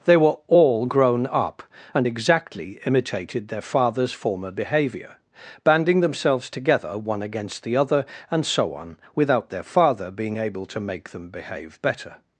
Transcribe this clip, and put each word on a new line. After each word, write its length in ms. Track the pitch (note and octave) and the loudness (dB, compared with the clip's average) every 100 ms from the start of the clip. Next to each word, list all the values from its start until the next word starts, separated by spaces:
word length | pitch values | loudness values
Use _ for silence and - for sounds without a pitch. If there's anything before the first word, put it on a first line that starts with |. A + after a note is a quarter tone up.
They 120 | - E3+ | 6 6
were 200 | D#3 - - | 6 2 4
all 380 | F3 D3+ A2+ B2 | 6 6 4 0
grown 400 | C3+ B2+ A#2+ B2+ | 4 4 2 0
up, 360 | D3 F2 - - - - | -2 -2 -6 -20 -20 -4
and 140 | D3 B2 | 0 0
exactly 760 | A#2 A2+ E3 - G2 E2 G#2 B2+ | 0 2 2 0 -14 -12 -8 0
imitated 600 | C3 B2 G#2 F2+ A#2+ G#2 | 0 0 -8 -6 -8 -8
their 140 | G#2+ | -10
father's 500 | - C#3 B2 A#2 B2+ | -2 0 0 0 -4
former 400 | - A2+ F#2+ F#2+ | -2 -4 -4 -6
behaviour, 640 | G2 G#2+ D3+ C#3 A2 - - _ - - - | -8 -2 0 0 -6 -16 -20 _ -20 -20 0
banding 360 | - D#3+ E3 F3+ | 4 4 4 2
themselves 500 | E3+ C#3 D#3 C3 - | 2 0 0 0 -2
together 480 | C#3 C3 C#3 D#2 G#2 | -4 0 0 0 -8
one 240 | G#2+ G#2 | -4 -4
against 420 | G#2+ A2 G#2 - | -4 -6 -8 -10
the 120 | A#2 B2 | -2 0
other, 280 | C#3+ C#3+ C#3 - - | 2 0 -2 -14 -4
and 160 | E3 - | -4 -2
so 280 | - F#2+ | -2 -2
on, 240 | C#2+ E2 E2 - | -6 -14 -18 -10
without 360 | - C#3+ B2 - | -2 2 0 -2
their 140 | F#2 | -12
father 460 | - F3+ D#3+ G#2+ F#2 | -2 2 2 2 -8
being 260 | G2 A2 G#2+ | -8 -6 -4
able 300 | A2 G2 F#2+ | -6 -6 -10
to 140 | A2 | -8
make 300 | G2+ F2+ - | -8 -8 -12
them 200 | F#2+ F2 | -16 -14
behave 500 | F2+ - D2+ D#2+ - | -14 -12 -12 -14 -6
better. 340 | C#3 - - - _ | -6 -6 -12 -20 _